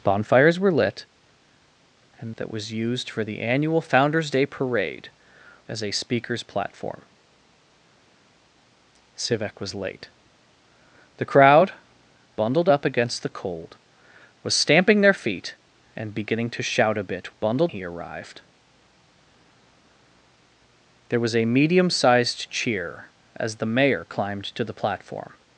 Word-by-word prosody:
Bonfires 125 - +4
were 200 0 +3
lit 155 - 0 1.1
and 115 -1 -12
that - - -10
was 110 0 -8
used 115 +3 -4
for 110 - -5
the 105 -1 -9
annual 150 +8 0
Founders' 150 +2 +2
Day 135 +1 +2
parade 130 -4 -4 0.6
as 115 -1 -8
a 100 -1 -6
speaker's 120 -1 -4
platform. - - -8 2.1
Civek - - -4
was - - -8
late. - - -10 1.1
The - - -4
crowd, 145 +7 +8 0.6
bundled 130 - 0
up 145 -1 +4
against 120 -4 -1
the - - -6
cold, 85 -1 -11 0.7
was - - 0
stamping 185 +7 +6
their 200 -1 +7
feet 110 - -6 0.4
and 110 -2 -10
beginning 115 +2 -4
to - - -7
shout 110 0 +1
a 105 - -4
bit 90 - -10
bundled 130 +11 0
he 100 - -10
arrived. 85 0 -13 2.7
There 120 -1 0
was 115 0 -1
a 115 - +2
medium 155 +10 +4
sized 125 -8 +2
cheer - - -4 0.3
as 110 -2 -5
the 110 - -5
mayor 130 +4 +2
climbed 100 0 -6
to - - -3
the - - -11
platform. - - -7
120 Hz, 125 wpm, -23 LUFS, 110-145 Hz, 2.7 s, crowd